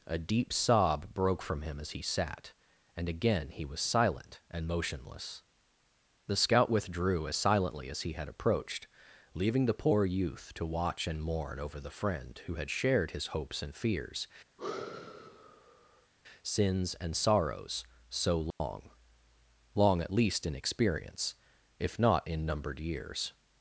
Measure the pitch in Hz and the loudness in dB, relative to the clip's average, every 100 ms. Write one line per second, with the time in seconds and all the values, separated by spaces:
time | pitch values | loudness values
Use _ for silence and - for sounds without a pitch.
0 | - 82 82 110 - - - 113 87 76 | -4 -4 0 0 0 0 6 6 6 2
1 | - - 95 90 - 76 78 73 76 78 | -2 0 2 2 -2 -4 -4 -6 -8 -8
2 | - - 85 - - _ _ _ _ - | -4 -2 -2 -4 -14 _ _ _ _ -4
3 | 85 82 117 98 67 - 73 76 - 117 | -4 0 2 2 -2 -8 -8 -4 0 4
4 | 113 69 - - _ 85 80 85 82 71 | 4 2 -10 -20 _ -6 -2 -2 -2 -6
5 | 50 80 - - _ _ _ _ _ _ | -10 -12 -12 -14 _ _ _ _ _ _
6 | _ _ - 101 - 117 120 110 - 87 | _ _ -4 0 6 6 6 2 0 -2
7 | 92 90 76 - 101 104 90 73 65 73 | 2 0 0 0 4 4 2 -2 -8 -6
8 | 87 78 76 - - 85 - - - _ | -6 -6 -8 -2 2 2 -2 -10 -12 _
9 | - - _ - 101 123 123 - - 104 | -20 -20 _ -2 2 2 2 2 2 4
10 | 95 92 87 - - - 82 82 85 - | 4 2 0 -4 -12 -6 -2 0 0 -2
11 | - 78 78 80 69 65 71 73 69 - | -4 -2 -2 -2 -2 -6 -8 -8 -12 -2
12 | 104 80 62 - - 78 71 - 127 127 | -2 -2 -6 -12 -8 -6 -4 0 2 2
13 | 82 76 - 80 71 - 73 - 117 85 | 2 -4 -4 -4 -4 -8 -8 -2 0 0
14 | 60 - - - - _ - - - - | -4 -10 -10 -14 -20 _ -8 -6 -8 -10
15 | - - - - - - - _ _ _ | -14 -16 -20 -20 -20 -20 -20 _ _ _
16 | _ _ - - - - 98 95 90 - | _ _ -20 -14 -6 2 4 4 0 -4
17 | 87 78 - 107 78 50 50 - - - | -4 0 4 4 4 -4 -8 -10 -10 -20
18 | _ - 98 82 80 - 67 50 - - | _ -2 2 2 0 -4 -6 -6 -14 -20
19 | _ _ _ _ _ _ _ - 101 90 | _ _ _ _ _ _ _ 4 6 6
20 | 82 98 110 - 85 69 - - 110 78 | 2 2 2 0 -4 -4 -6 2 2 2
21 | 50 - - - _ _ _ _ 90 - | -4 -8 -8 -8 _ _ _ _ -4 4
22 | 117 87 - 80 78 76 71 69 80 78 | 4 4 2 -2 -2 -2 -4 -6 -4 -4
23 | - - - _ _ _ | -6 -8 -8 _ _ _